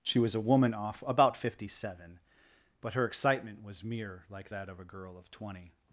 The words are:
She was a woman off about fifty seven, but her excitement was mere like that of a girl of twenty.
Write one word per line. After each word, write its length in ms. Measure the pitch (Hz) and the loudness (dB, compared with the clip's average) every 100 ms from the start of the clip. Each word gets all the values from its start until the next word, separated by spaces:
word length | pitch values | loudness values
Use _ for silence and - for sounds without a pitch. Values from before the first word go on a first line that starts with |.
She 160 | - 123 | 2 4
was 160 | 117 | 4
a 40 | 113 | 2
woman 340 | 110 135 123 | 6 6 6
off 300 | 110 107 107 | 2 -6 -6
about 320 | - 127 131 - | 0 6 6 4
fifty 300 | 120 - 101 | -6 -6 -10
seven, 520 | - 107 87 85 87 _ _ _ _ _ _ | -8 -10 -10 -18 -20 _ _ _ _ _ _
but 120 | 117 | -4
her 120 | 113 | 0
excitement 580 | 117 - 139 135 110 104 | 0 2 2 2 -2 -14
was 200 | 104 98 | -14 -12
mere 420 | 113 117 104 92 87 | -8 -6 -8 -12 -14
like 200 | 98 98 | -16 -10
that 200 | 101 98 | -10 -10
of 100 | 92 | -12
a 60 | |
girl 320 | 90 98 92 90 | -14 -14 -14 -16
of 120 | - | -20
twenty. 420 | - 104 92 87 _ _ | -12 -12 -12 -16 _ _